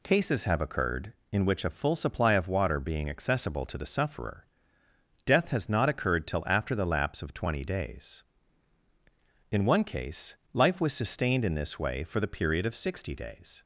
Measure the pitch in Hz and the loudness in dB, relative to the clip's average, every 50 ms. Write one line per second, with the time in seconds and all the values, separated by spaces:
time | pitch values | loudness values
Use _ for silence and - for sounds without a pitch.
0 | _ - 190 208 196 - 156 117 - 104 85 78 78 71 - - 65 62 62 69 | _ 4 2 4 4 2 2 2 4 2 2 0 0 -2 0 -2 0 0 -2 -4
1 | - 107 - _ _ _ - 101 95 95 98 - - 90 - - - 143 165 160 | -6 -10 -14 _ _ _ 0 2 4 4 2 2 0 -4 -4 0 0 0 0 2
2 | - 143 - - 120 113 107 98 90 98 92 98 98 85 78 71 67 80 80 78 | -2 -2 0 4 4 6 6 4 2 2 0 2 2 2 2 0 0 -2 -2 -2
3 | 76 73 73 - - - 127 123 - 87 71 69 65 - - 71 - - - - | -2 -4 -4 -4 -2 -2 0 0 -2 -2 -4 -4 -4 -4 -6 -8 -6 -4 -2 -2
4 | 147 147 - - - - - - _ _ _ _ _ _ _ _ _ _ _ _ | -2 -2 -2 -8 -10 -10 -10 -12 _ _ _ _ _ _ _ _ _ _ _ _
5 | _ _ _ _ _ - 131 165 165 - 139 113 - - 107 107 127 147 139 - | _ _ _ _ _ 4 4 4 4 0 -2 -2 0 2 2 2 2 2 0 0
6 | - 98 87 82 80 - - 85 80 - 92 107 - - 135 104 95 87 80 71 | 0 2 2 2 0 0 -4 -2 0 2 0 0 2 0 -2 0 2 2 2 2
7 | 71 76 - - - 73 - - - 87 78 69 67 73 92 98 - - - - | 2 0 -2 -6 -10 -10 -8 -4 -2 -2 -2 -2 -4 -4 -4 -4 -4 -6 -10 -12
8 | - - - - _ _ _ _ _ _ _ _ _ _ _ _ _ _ _ _ | -12 -12 -12 -12 _ _ _ _ _ _ _ _ _ _ _ _ _ _ _ _
9 | _ _ _ _ _ _ _ _ _ _ - 101 98 107 156 208 220 - - 71 | _ _ _ _ _ _ _ _ _ _ 0 2 4 4 4 2 2 -2 -4 -6
10 | 64 69 - - - - - _ _ _ - - 131 170 185 185 170 147 - - | -6 -6 -6 -6 -6 -6 -8 _ _ _ 2 4 4 4 4 2 0 0 0 0
11 | 120 - - - 123 123 127 131 113 92 80 76 73 - - - 78 67 64 65 | -2 -2 0 0 2 2 2 2 2 0 0 0 -2 -4 -4 -4 -4 -2 -2 -4
12 | 80 - - 113 92 - - - 95 78 80 82 92 117 113 - - 190 180 - | -6 -4 -2 -2 -2 -2 -2 -2 0 2 2 2 0 -2 -2 -2 -2 -2 -2 -4
13 | - - 69 - 58 57 - - - - - - _ | -6 -6 -8 -8 -8 -12 -12 -14 -14 -14 -14 -12 _